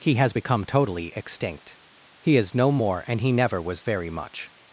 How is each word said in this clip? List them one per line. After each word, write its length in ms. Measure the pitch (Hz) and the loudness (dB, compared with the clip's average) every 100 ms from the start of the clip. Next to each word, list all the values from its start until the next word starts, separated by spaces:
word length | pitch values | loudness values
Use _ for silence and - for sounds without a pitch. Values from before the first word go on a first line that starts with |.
He 140 | 170 | 2
has 180 | 123 131 | 4 2
become 340 | 113 - 120 | 2 0 -2
totally 480 | 95 139 131 87 85 - | 2 0 0 -2 -6 -10
extinct. 600 | - - 98 73 - - - - - - | -8 -6 -6 -8 -18 -20 -20 -20 -20 -6
He 160 | - 139 | 4 4
is 180 | 98 | 4
no 160 | 123 135 | 2 2
more 320 | 143 107 90 - | 2 0 -2 -4
and 120 | 117 | -2
he 120 | 127 | 0
never 280 | 123 123 95 | 2 2 0
was 200 | 82 87 | -4 -6
very 300 | - 101 85 | -4 -4 -4
much. 420 | 82 73 - - - - | -8 -10 -14 -16 -20 -20